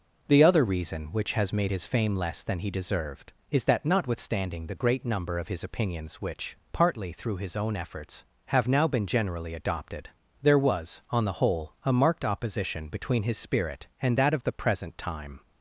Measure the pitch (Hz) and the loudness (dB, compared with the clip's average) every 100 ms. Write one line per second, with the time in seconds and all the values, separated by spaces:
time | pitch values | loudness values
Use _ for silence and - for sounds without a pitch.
0 | _ _ - 143 160 175 113 92 87 80 | _ _ 4 8 8 8 4 2 -2 -4
1 | 78 107 104 113 101 104 101 95 - 120 | -4 -2 -2 0 0 0 0 0 0 0
2 | 107 98 85 82 - 90 101 92 87 92 | 2 0 -2 -4 -4 -2 -2 -4 -2 -2
3 | 76 69 - _ _ 139 - 117 147 185 | -2 -10 -18 _ _ 0 2 2 2 0
4 | 123 120 - 101 92 85 82 92 120 127 | 0 -4 -2 -2 -2 -4 -8 -2 0 0
5 | 127 104 87 87 85 90 98 - 104 82 | -2 -2 -2 -4 -4 -6 -6 -4 -2 -4
6 | 78 - 95 78 - - _ - 170 - | -8 -6 -6 -6 -10 -10 _ 2 2 2
7 | 92 - 120 95 95 107 107 101 82 78 | -8 -6 -4 -4 -4 -2 -2 -4 -6 -10
8 | 76 - - _ - 135 120 139 156 123 | -10 -10 -12 _ 0 0 2 2 2 0
9 | 98 120 101 85 82 80 - 80 - 80 | 0 0 0 -4 -6 -4 -4 -4 -6 -12
10 | - _ _ _ 147 143 135 92 82 - | -12 _ _ _ 4 6 4 0 -4 -8
11 | _ 120 104 - 120 82 76 _ 139 123 | _ 0 0 2 0 0 -4 _ 0 4
12 | 143 165 117 101 113 107 95 - 78 98 | 2 2 -4 -2 -2 -2 -2 -4 -6 -8
13 | - 123 104 - - 120 82 71 - _ | 0 0 0 -2 0 0 -2 -6 -16 _
14 | 131 120 139 151 - - 120 98 85 - | 0 2 2 2 -2 -2 0 0 -4 -8
15 | - 78 73 71 _ _ | -6 -6 -10 -14 _ _